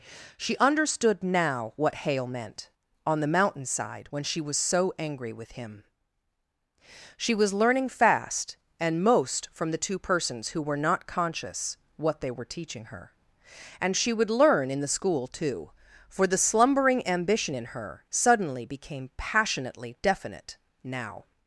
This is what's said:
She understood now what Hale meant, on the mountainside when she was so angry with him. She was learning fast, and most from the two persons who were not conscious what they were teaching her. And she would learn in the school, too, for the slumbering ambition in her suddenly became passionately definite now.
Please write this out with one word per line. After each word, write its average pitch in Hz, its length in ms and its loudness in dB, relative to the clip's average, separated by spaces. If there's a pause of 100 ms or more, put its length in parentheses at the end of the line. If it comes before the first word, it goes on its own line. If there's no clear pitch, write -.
(360)
She - 200 -4
understood 262 640 2
now 156 520 0
what - 280 0
Hale 131 240 0
meant, 123 440 -10 (340)
on 156 140 2
the 151 80 0
mountainside 131 800 -2
when 143 140 -6
she - 180 -4
was 147 160 -4
so 185 400 0
angry 135 360 -6
with 110 200 -14
him. 107 320 -12 (1300)
She - 180 0
was 202 180 2
learning 247 360 2
fast, - 680 2 (220)
and 165 240 0
most 202 480 2
from 160 200 -4
the 160 60 -2
two 185 220 -4
persons 156 500 -2
who 165 140 -4
were 147 140 -2
not 156 300 0
conscious - 680 -4 (200)
what 151 240 -2
they 135 100 -4
were 151 140 -8
teaching 139 400 -12
her. - 280 -16 (680)
And 185 160 0
she 240 160 0
would 220 180 2
learn 226 400 6
in 139 100 -2
the 143 60 -2
school, 143 400 0
too, 110 440 -4 (380)
for 190 180 2
the 180 100 2
slumbering 262 680 4
ambition 180 480 0
in 120 120 -6
her 104 440 -10
suddenly 165 560 2
became 135 520 -10
passionately 127 840 -2
definite 113 560 -4 (260)
now. 117 420 -8 (220)